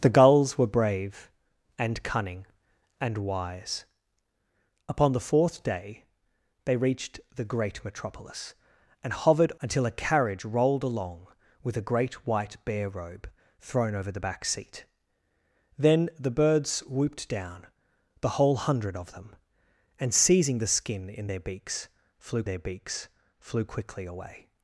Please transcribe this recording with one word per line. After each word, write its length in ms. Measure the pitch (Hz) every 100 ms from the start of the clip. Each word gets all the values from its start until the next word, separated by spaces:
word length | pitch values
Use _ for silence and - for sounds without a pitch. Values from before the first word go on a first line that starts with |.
The 160 | 127 139
gulls 400 | 131 147 139 -
were 160 | 120
brave, 560 | 120 110 98 98 - - _ _ _ _ -
and 240 | 117 110
cunning, 460 | - 117 98 90 98 _ _ _ _ _
and 200 | 123 107
wise. 680 | 98 95 90 92 - - - _ _ _ _ _ _ _ _ _ -
Upon 220 | - 147
the 80 | 123
fourth 420 | - 151 170 -
day 440 | - 92 101 113 _ _ _ _ _ _
they 100 | -
reached 440 | 127 131 127 - - _
the 100 | -
great 400 | 107 120 104 -
metropolis, 720 | 104 - 107 - - - - - _ _ _ _
and 100 | 127
hovered 400 | - - 156 165 -
until 240 | 131 143
a 140 | 120 -
carriage 480 | - 156 117 95 107
rolled 380 | 117 131 139
along 440 | 131 113 90 85 90 _ _ _
with 140 | 123 113
a 120 | 98
great 380 | 120 127 - -
white 300 | 107 104 -
bear 240 | - 104 101
robe 420 | 98 85 90 - _ _ _
thrown 340 | - 131 113
over 160 | 101 98
the 140 | 98
back 220 | 95 92 -
seat. 400 | - - - - _ _ _ _ _ _ _ _ -
Then 300 | 151 160 170 -
the 140 | 135
birds 400 | 123 151 156 143
swooped 560 | - - 135 143 - -
down, 380 | 107 90 87 - _ _ _ _ _
the 140 | 120 -
whole 200 | 139 127
hundred 400 | - 131 104 90
of 160 | 90
them, 240 | - 98 - _ _ _ _ _ _
and 140 | 127
seizing 460 | - - 185 139 120
the 80 | 110
skin 420 | - - 101 95
in 180 | 110 104
their 140 | 95
beaks 480 | 98 95 - - - _ _ _
flew 240 | - 120
their 140 | 104 92
beaks 500 | 98 92 - - - _ _ _
flew 240 | - 117
quickly 420 | 110 - - - 90
away. 440 | 90 90 - _ _